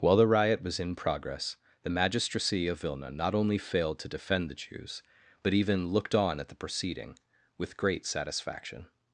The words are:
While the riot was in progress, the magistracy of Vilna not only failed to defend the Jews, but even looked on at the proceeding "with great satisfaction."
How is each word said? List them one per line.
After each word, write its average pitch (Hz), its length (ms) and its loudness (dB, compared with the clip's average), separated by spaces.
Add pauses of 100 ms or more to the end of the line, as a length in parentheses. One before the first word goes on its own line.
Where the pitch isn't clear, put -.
While 87 140 8
the 110 100 8
riot 107 380 4
was 87 160 -4
in 87 160 -4
progress, 71 640 -4 (260)
the - 80 -4
magistracy 92 760 0
of 87 140 -2
Vilna 67 300 -4
not 85 240 0
only 104 240 4
failed 80 400 0
to - 80 -12
defend 90 420 0
the 67 60 -10
Jews, - 480 -14 (400)
but 98 100 2
even 98 340 4
looked 98 280 0
on 87 240 2
at 69 80 -8
the - 80 -16
proceeding 73 640 -8 (380)
"with - 180 -6
great 95 300 0
satisfaction." - 800 -6 (280)